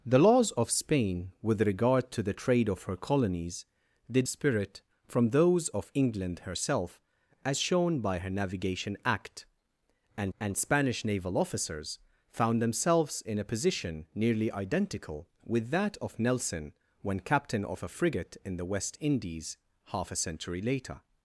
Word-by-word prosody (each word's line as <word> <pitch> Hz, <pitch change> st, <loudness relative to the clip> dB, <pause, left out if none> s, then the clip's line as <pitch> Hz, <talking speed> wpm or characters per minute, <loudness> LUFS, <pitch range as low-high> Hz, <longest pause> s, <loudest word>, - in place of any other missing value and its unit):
The 130 Hz, +2 st, +6 dB
laws 230 Hz, -, +8 dB
of 115 Hz, -1 st, 0 dB
Spain 95 Hz, -, +2 dB
with 110 Hz, 0 st, +2 dB
regard 120 Hz, +5 st, +3 dB
to 115 Hz, -, -2 dB
the 100 Hz, -, -1 dB
trade 120 Hz, +3 st, +3 dB
of 95 Hz, -2 st, -3 dB
her 95 Hz, -2 st, -5 dB
colonies 90 Hz, -9 st, -1 dB, 0.4 s
did 130 Hz, +2 st, +3 dB
spirit 110 Hz, -8 st, -1 dB, 0.3 s
from 120 Hz, -2 st, +3 dB
those 170 Hz, +4 st, +5 dB
of -, -, -6 dB
England 100 Hz, -, 0 dB
herself -, -, -2 dB, 0.4 s
as 135 Hz, +1 st, +1 dB
shown 175 Hz, -1 st, +3 dB
by 95 Hz, -5 st, -1 dB
her 95 Hz, +1 st, -6 dB
Navigation 95 Hz, 0 st, -3 dB
Act, -, -, -2 dB, 0.7 s
and 95 Hz, -2 st, -3 dB
and 100 Hz, -3 st, -3 dB
Spanish 140 Hz, -3 st, +2 dB
naval 100 Hz, -4 st, -2 dB
officers 75 Hz, -1 st, -2 dB, 0.3 s
found 115 Hz, 0 st, +2 dB
themselves 160 Hz, +8 st, +3 dB
in 105 Hz, -1 st, -4 dB
a -, -, -3 dB
position 105 Hz, -, -2 dB
nearly 110 Hz, +1 st, +1 dB
identical 100 Hz, -, -3 dB, 0.2 s
with 115 Hz, +1 st, -1 dB
that 200 Hz, +6 st, 0 dB
of 120 Hz, -, -8 dB
Nelson 110 Hz, -, 0 dB, 0.3 s
when 100 Hz, -1 st, -2 dB
captain 115 Hz, -2 st, 0 dB
of -, -, -8 dB
a -, -, -6 dB
frigate 175 Hz, -1 st, -2 dB
in 95 Hz, -3 st, -6 dB
the 90 Hz, -, -5 dB
West 100 Hz, +1 st, -3 dB
Indies 105 Hz, -, -2 dB, 0.3 s
half -, -, -5 dB
a -, -, -7 dB
century 90 Hz, +3 st, -3 dB
later. 130 Hz, +3 st, -3 dB
115 Hz, 155 wpm, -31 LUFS, 95-135 Hz, 0.7 s, laws